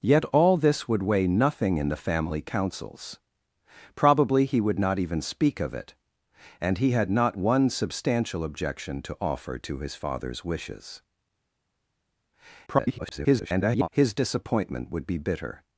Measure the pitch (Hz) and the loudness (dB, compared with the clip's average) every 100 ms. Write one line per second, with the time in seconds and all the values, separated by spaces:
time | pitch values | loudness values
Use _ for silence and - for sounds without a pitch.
0 | - 147 - 147 175 180 147 147 - 110 | 4 2 4 4 4 4 2 0 -2 0
1 | 98 101 92 92 139 - 98 82 71 76 | 2 2 4 4 2 2 0 2 0 -2
2 | - 82 80 78 - 113 95 - 52 50 | -2 -2 0 -4 -4 -2 -2 -4 -14 -14
3 | - - _ _ _ _ _ - - - | -18 -18 _ _ _ _ _ -20 -20 2
4 | 147 143 123 135 135 123 104 98 95 95 | 4 6 4 4 4 2 2 2 2 0
5 | 87 82 - - 147 - 71 60 - _ | 0 -2 -4 0 0 0 -6 -6 -12 _
6 | _ _ _ _ - - 87 92 131 123 | _ _ _ _ -20 -6 -2 0 2 2
7 | 95 107 120 98 98 131 131 - 95 - | 2 2 0 0 2 4 2 0 -6 -4
8 | - 120 113 90 80 73 76 67 - 69 | -2 0 -2 -4 -6 -4 -6 -6 -8 -8
9 | - 76 90 69 - 62 - 69 71 - | -8 -6 -4 -4 -6 -10 -8 -8 -8 -8
10 | 73 65 65 60 85 82 - 50 - - | -6 -6 -6 -8 -6 -6 -6 -14 -16 -20
11 | _ _ _ _ _ _ _ _ _ _ | _ _ _ _ _ _ _ _ _ _
12 | _ _ _ _ - - - - - - | _ _ _ _ -20 -20 -2 0 0 -4
13 | - - 71 135 - 92 98 113 87 - | -12 -2 2 2 2 0 2 2 0 2
14 | 131 104 123 - - 113 - 64 62 82 | 2 2 -2 -2 -2 -2 -2 -6 -6 -8
15 | - 85 82 82 62 - _ | -4 -4 -4 -4 -6 -12 _